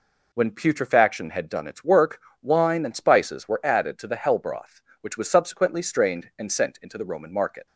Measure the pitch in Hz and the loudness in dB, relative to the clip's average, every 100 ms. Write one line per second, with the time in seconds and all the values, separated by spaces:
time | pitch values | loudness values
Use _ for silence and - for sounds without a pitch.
0 | _ _ _ - 113 - 160 151 131 123 | _ _ _ -2 -2 0 -2 -2 2 4
1 | 107 - 82 92 80 90 76 - 151 185 | 4 0 -8 -8 -6 -8 -8 -10 4 4
2 | 160 - _ _ 123 160 165 165 139 - | 4 -4 _ _ -2 0 2 0 -4 -2
3 | - 120 - 67 - 110 147 113 78 - | 4 4 4 -12 -4 -4 0 0 -2 -8
4 | 107 113 147 110 80 62 - _ _ _ | -10 -4 -2 -2 -2 -10 -12 _ _ _
5 | 104 - 104 - 175 - 180 - - - | -12 -8 2 2 2 -2 -2 -2 -4 0
6 | 101 87 - - 104 - 67 - 90 104 | 0 0 -12 -12 -8 -4 -4 -4 -16 -12
7 | 95 78 80 98 95 - - | -8 -8 -8 -4 -4 -6 -20